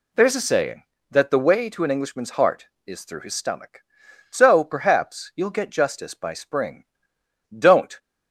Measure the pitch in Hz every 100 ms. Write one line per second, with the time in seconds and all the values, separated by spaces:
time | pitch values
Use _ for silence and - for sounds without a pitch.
0 | _ - 247 262 - 107 69 58 _ _
1 | _ 139 139 135 139 202 233 - 160 139
2 | 139 - 117 - 117 - _ _ - 90
3 | - 80 98 - - 92 - - _ _
4 | - _ _ - 254 175 151 143 196 127
5 | 82 - - - 196 196 196 - 139 -
6 | 82 - 85 80 - 147 104 65 _ _
7 | _ _ _ _ _ 110 156 170 - -
8 | _ _ _